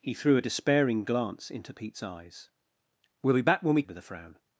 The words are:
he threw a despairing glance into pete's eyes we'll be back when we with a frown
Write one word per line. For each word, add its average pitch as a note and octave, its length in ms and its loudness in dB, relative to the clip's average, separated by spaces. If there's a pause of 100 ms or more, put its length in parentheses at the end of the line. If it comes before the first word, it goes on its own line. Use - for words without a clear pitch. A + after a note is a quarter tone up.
he B2+ 120 -6
threw C#3+ 240 4
a B2 60 4
despairing B2+ 600 0
glance A#2 480 -4
into - 220 -12
pete's - 280 -12
eyes F2 480 -14 (720)
we'll C3+ 140 2
be B2+ 60 4
back E3 200 4
when D#3 140 2
we D3 120 4
with F2 120 -14
a - 20 -12
frown E2+ 380 -16 (200)